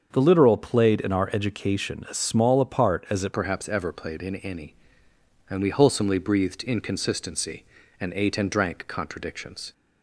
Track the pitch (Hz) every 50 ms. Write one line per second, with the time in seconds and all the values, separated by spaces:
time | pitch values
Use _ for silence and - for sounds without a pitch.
0 | _ _ - 131 131 160 185 165 147 120 104 98 - - - 120 113 113 107 104
1 | - 98 95 92 95 - - 107 101 101 98 - - 101 101 98 - - - -
2 | - - - - - - - 113 117 120 127 139 131 - - - 123 101 85 82
3 | - - 104 95 95 95 - 110 92 98 98 - - - 104 101 90 85 76 -
4 | - 85 80 80 87 95 98 - - 98 92 82 76 - _ _ _ _ _ _
5 | _ _ _ _ _ _ _ _ _ _ 95 95 98 98 - - 143 135 - -
6 | 107 98 95 92 87 107 104 98 95 90 - - - 120 127 101 - - 101 90
7 | - - 104 - - 95 82 - - 80 - - _ _ _ - - _ _ _
8 | 101 90 87 98 104 101 - - 104 92 - 107 98 85 80 - - - - -
9 | 80 - - 82 85 80 - - - - - - - - _ _ _ _ _ _